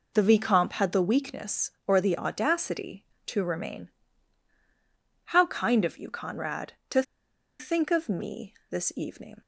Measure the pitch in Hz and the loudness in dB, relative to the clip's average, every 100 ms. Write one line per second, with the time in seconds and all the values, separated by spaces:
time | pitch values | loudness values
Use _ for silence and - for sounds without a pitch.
0 | _ - 196 220 214 190 175 - 190 190 | _ 2 6 4 6 4 4 0 2 2
1 | 180 254 269 - - - - _ - 190 | 2 2 0 -10 -8 -6 -8 _ 2 2
2 | 190 175 160 156 247 339 - - - 190 | 2 0 -2 -2 0 0 -2 -6 -8 -14
3 | _ _ - 208 180 165 - - 180 _ | _ _ -6 -2 -2 -4 -6 -10 -14 _
4 | _ _ _ _ _ _ _ _ _ _ | _ _ _ _ _ _ _ _ _ _
5 | _ _ - 349 349 - 196 240 175 - | _ _ 2 2 2 0 2 2 2 -2
6 | - - - 165 156 147 - _ _ 262 | -12 -8 -8 -6 -6 -6 -10 _ _ 0
7 | 262 _ _ _ _ - - 339 311 226 | 0 _ _ _ _ -20 -4 -2 2 0
8 | - 170 156 - 196 _ _ 175 - - | 0 -4 -4 -8 -12 _ _ -6 -4 -6
9 | 151 - - - | -8 -8 -18 -18